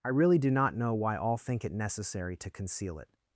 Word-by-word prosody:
I 125 - -3
really 170 +6 +6
do 135 -2 +3
not 135 -1 +3
know 115 0 0
why 110 0 0
all 115 +2 0
think 120 0 -4
it - - -4
necessary 100 -3 -4
to 100 - -10
conceal 95 -2 -7
it. 75 - -16
110 Hz, 235 wpm, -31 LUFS, 100-130 Hz, -, really